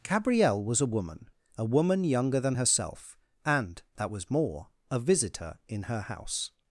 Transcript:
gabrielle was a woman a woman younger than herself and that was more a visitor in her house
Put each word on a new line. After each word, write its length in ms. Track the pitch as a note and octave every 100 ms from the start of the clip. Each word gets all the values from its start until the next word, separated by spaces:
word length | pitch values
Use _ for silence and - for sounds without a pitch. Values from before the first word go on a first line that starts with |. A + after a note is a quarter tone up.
gabrielle 600 | - G3+ A#3 A#3+ F3+ G2+
was 180 | G#2 A#2
a 40 |
woman 440 | C3+ G#2+ E2+ D#2 - _ _ -
a 80 |
woman 380 | A2+ C3 F3+ F#3+
younger 360 | F3 B2+ C3 C3
than 160 | C3
herself 640 | B2+ B2 - E2 - - - _ _
and 360 | D3+ D3 F#2+ E2+ _ -
that 140 | G#2+
was 220 | G#2 -
more 380 | C#3 C3+ D2+ - _ _
a 80 | B2+
visitor 600 | B2+ F#3 G2+ - E2 D#2 -
in 160 | G#2+
her 180 | F#2+ A2
house 500 | - - G#2 - - _ _